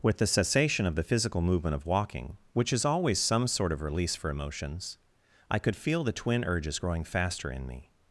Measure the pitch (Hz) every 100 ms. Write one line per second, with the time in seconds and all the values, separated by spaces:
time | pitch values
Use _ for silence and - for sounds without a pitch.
0 | 117 - 107 - 101 135 151 - 95 80
1 | 80 120 - 87 85 90 80 73 80 95
2 | 104 71 60 - - 151 165 123 147 165
3 | 165 95 - 117 123 - 92 73 76 80
4 | 87 - 80 71 73 - 71 80 - -
5 | _ _ _ _ _ 107 - 98 - 165
6 | 131 - 120 120 90 87 76 71 90 82
7 | 80 92 90 - 73 65 64 64 - _
8 | _